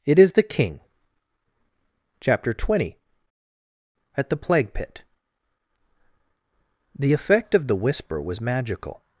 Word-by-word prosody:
It 145 Hz, +1 st, +3 dB
is 190 Hz, -1 st, +10 dB
the 215 Hz, +4 st, +5 dB
king!" 90 Hz, -, -2 dB, 1.4 s
CHAPTER -, -, +1 dB
twenty. -, -, -2 dB, 1.2 s
AT 140 Hz, -, -3 dB
THE 155 Hz, -, +1 dB
PLAGUE 150 Hz, -, +1 dB
PIT. -, -, -12 dB, 1.9 s
The 140 Hz, +1 st, +2 dB
effect 205 Hz, +8 st, +2 dB
of 180 Hz, -10 st, +4 dB
the -, -, +2 dB
whisper 125 Hz, -, -3 dB
was 90 Hz, +8 st, -7 dB
magical. 120 Hz, -4 st, -5 dB
140 Hz, 110 wpm, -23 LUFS, 115-180 Hz, 1.9 s, is